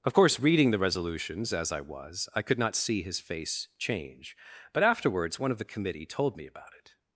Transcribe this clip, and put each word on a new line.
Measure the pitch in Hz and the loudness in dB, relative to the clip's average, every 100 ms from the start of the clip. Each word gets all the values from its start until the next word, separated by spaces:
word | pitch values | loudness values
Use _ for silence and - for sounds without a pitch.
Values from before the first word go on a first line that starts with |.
Of | 131 | 4
course, | 196 175 - | 6 6 6
reading | 143 165 131 | 4 6 6
the | 104 | 4
resolutions, | 95 92 85 82 - 82 110 | 2 0 -2 -4 -6 -6 -4
as | 90 80 | -2 -2
I | 78 | -4
was, | 71 69 71 92 - | -8 -14 -12 -8 -4
I | 110 | -4
could | - 123 | 0 0
not | 113 | 2
see | - - 104 | 0 -2 -2
his | 90 87 | -2 -8
face | - 82 78 - - _ | -6 -6 -4 -6 -8 _
change, | - 104 69 65 67 - - - - | -4 -4 -6 -14 -18 -18 -20 -20 -6
but | 151 | 2
afterwards | 214 233 135 92 85 - | 2 4 0 0 -2 -2
one | 131 | -2
of | 113 | -2
the | 107 | -6
committee | 110 95 78 80 | -4 -4 -6 -8
told | - 143 85 | -2 -2 -4
me | 69 | -14
about | - - | -16 -20
it. | - - _ _ | -20 -20 _ _